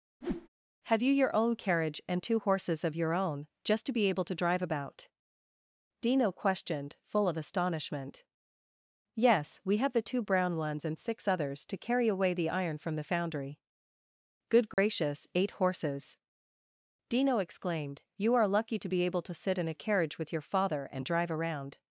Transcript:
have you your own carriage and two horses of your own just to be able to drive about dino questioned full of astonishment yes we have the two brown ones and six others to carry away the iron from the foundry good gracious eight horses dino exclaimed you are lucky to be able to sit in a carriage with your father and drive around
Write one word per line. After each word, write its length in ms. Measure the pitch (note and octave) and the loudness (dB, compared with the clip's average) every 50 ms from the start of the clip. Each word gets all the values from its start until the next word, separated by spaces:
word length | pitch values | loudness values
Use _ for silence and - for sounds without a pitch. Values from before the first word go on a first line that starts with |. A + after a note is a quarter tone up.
| _ _ _ _ - F4 - E4+ - _ _ _ _ _ _ _ _ | _ _ _ _ -4 -4 -4 -4 -6 _ _ _ _ _ _ _ _
have 140 | - A3+ G#3+ | 0 2 2
you 120 | A#3 C4+ | 4 4
your 200 | C#4 C#4 C4+ - | 4 4 2 2
own 220 | - G#3 A3+ A#3 A#3 | 2 2 2 2 0
carriage 460 | - - G3+ F3 E3 D#3+ D#3 D#3 - _ - | -2 0 0 2 2 2 -2 -4 -6 _ -4
and 120 | F3+ F3+ | -4 -2
two 200 | - - A3+ A3 | 0 0 0 0
horses 420 | - G3+ F#3+ F#3+ - - E3 D#3 | 2 2 0 0 0 -2 -2 -2
of 140 | - E3 D3+ | -2 -4 -2
your 160 | E3 E3 D#3+ | 0 -2 0
own 340 | E3 F#3 G3 F3 D3 C#3+ D3 _ _ _ | 0 0 0 -2 -4 -6 -8 _ _ _
just 240 | _ - G#3 A3 - | _ 0 0 0 0
to 60 | - | -2
be 140 | A3+ A#3 G#3 | 0 2 2
able 180 | F#3+ F#3 F#3+ E3+ | 2 2 0 -2
to 100 | - F#3 | -2 -2
drive 260 | - F3+ E3+ F3+ F3+ | 0 2 2 2 0
about 480 | F#3 D#3+ D#3+ C#3+ C#3+ C#3 _ - - _ _ _ _ _ _ _ _ _ _ _ _ _ _ _ _ _ _ _ | 0 -2 -4 -4 -6 -8 _ -16 -20 _ _ _ _ _ _ _ _ _ _ _ _ _ _ _ _ _ _ _
dino 320 | - A#3 C4 C4+ B3+ G3 | 0 2 4 4 2 2
questioned 640 | F3 - - G3+ F#3+ - - - E3 C#3+ C#3+ C#3+ - _ | 0 0 0 0 0 0 -4 -6 -6 -6 -6 -10 -12 _
full 280 | _ - - G#3+ G#3 F#3 | _ -2 0 2 2 2
of 80 | D3+ | 0
astonishment 880 | D#3+ D3+ - - F#3+ F3 F3+ E3+ D#3 - - D#3 C#3+ C3+ C3 - - _ _ _ _ _ _ _ _ _ _ _ _ _ _ _ _ _ _ _ | -2 -4 -2 -2 -2 0 0 -2 -2 -4 -6 -6 -6 -6 -8 -12 -16 _ _ _ _ _ _ _ _ _ _ _ _ _ _ _ _ _ _ _
yes 460 | A3 A3+ B3 G#3 D#3 D3 - - - | 2 4 4 4 4 2 -4 -8 -6
we 140 | _ F#3 G3+ | _ 0 2
have 160 | G#3 B3+ C#4 | 2 2 2
the 80 | - A#3+ | 0 0
two 200 | A3 - - B3 | 0 0 -2 -2
brown 360 | G#3 - F#3+ F#3 F3+ F3+ E3+ | 0 2 2 2 2 2 0
ones 280 | D#3+ D#3 D3+ D3 D3+ - | 0 0 -2 -2 -2 -4
and 140 | D#3 D#3 - | -4 -4 -4
six 280 | - - A3+ - - | -4 -6 -6 -2 0
others 380 | G3+ F#3 E3+ D3 C#3 C#3 - - | -2 0 0 0 -4 -4 -8 -6
to 100 | - G#3 | -8 -8
carry 320 | - - - A#3+ B3 A#3+ A3+ | -8 -4 -2 0 2 2 2
away 240 | G3 F#3 G3 F#3 | 2 2 2 0
the 160 | F3+ F3 E3 D#3 | 2 0 -2 0
iron 300 | - F#3 F#3 E3+ D3+ D3+ | 0 -2 -2 -2 -4 -4
from 180 | - E3+ D#3 | -4 -4 -4
the 80 | D3+ | -4
foundry 580 | D3+ - F3+ E3+ F3 E3+ D#3 C#3+ C3+ C#3 D3 _ _ _ _ _ _ _ _ _ _ _ _ _ _ _ _ _ _ _ | -2 -2 -2 -2 -2 -2 -4 -4 -6 -6 -10 _ _ _ _ _ _ _ _ _ _ _ _ _ _ _ _ _ _ _
good 220 | - A#3 A3+ - | 4 4 4 4
gracious 580 | - - G3 A3 - - E3 D3 D3 - - _ _ | 0 2 2 2 2 0 0 0 -2 -4 -8 _ _
eight 180 | F3 F#3+ G3+ | 0 0 0
horses 640 | - - F#3 F3+ F3+ - - D3 C#3 C#3+ - - - _ _ _ _ _ _ _ _ _ _ _ _ _ _ _ _ _ _ _ | 0 0 0 2 2 0 -2 -2 -2 -4 -8 -10 -10 _ _ _ _ _ _ _ _ _ _ _ _ _ _ _ _ _ _ _
dino 280 | A#3 B3 C#4 C#4 B3+ A3 | 2 2 4 4 2 2
exclaimed 640 | F#3 - - - - F#3 E3+ D#3+ D3 C#3 C#3+ - _ _ _ | 0 -2 -6 -6 -4 -2 -2 -2 -4 -6 -8 -12 _ _ _
you 160 | - G3 A3+ | 0 2 4
are 160 | B3 B3 A3 F#3+ | 4 4 4 4
lucky 300 | G3 G#3 A3+ - A3+ G3 | 2 0 0 0 -4 -4
to 100 | - F3 | -2 0
be 140 | F#3 F3+ | 0 2
able 180 | F3 F3+ E3+ F3+ | 2 2 0 -2
to 120 | - - E3+ | -4 -4 -8
sit 240 | - - G3+ F#3 F#3 | -4 -2 -2 0 0
in 100 | E3 D#3+ | -2 -4
a 60 | D#3 | -4
carriage 420 | - - A3 G#3+ F#3+ E3+ D3 - | -6 -2 0 2 2 2 0 -2
with 160 | - D#3+ - | -6 -6 -4
your 80 | - D#3+ | -4 -6
father 480 | - - - F#3+ G3 F#3+ E3 C#3+ C#3 - | -4 -2 0 0 0 0 -2 -4 -6 -6
and 140 | - C3+ B2+ | -8 -8 -4
drive 260 | - E3+ E3+ F3 E3+ | -2 0 0 0 -2
around 500 | E3 D#3 E3 E3 D#3+ C#3+ C#3 C#3 - _ _ _ _ | -2 -2 -2 -4 -4 -4 -6 -10 -12 _ _ _ _